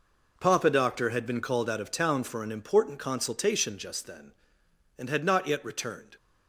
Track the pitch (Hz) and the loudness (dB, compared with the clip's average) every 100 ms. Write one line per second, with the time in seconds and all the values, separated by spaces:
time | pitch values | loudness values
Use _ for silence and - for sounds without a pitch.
0 | _ _ _ _ 185 180 165 139 127 - | _ _ _ _ 4 6 6 4 2 0
1 | 117 120 117 120 - 123 113 110 101 - | 0 0 -2 -4 0 0 0 -2 -4 0
2 | 165 139 120 117 107 110 - 208 226 143 | 2 2 -2 -6 -6 -8 4 4 4 -6
3 | 135 127 - 113 202 208 - 98 92 - | -6 -4 -4 0 0 0 -2 -4 -8 -10
4 | - 85 - _ _ _ _ _ _ - | -10 -16 -20 _ _ _ _ _ _ -12
5 | 131 147 165 185 147 143 113 - 123 95 | -4 -2 2 2 2 -2 -2 -6 -8 -10
6 | - - _ _ | -16 -20 _ _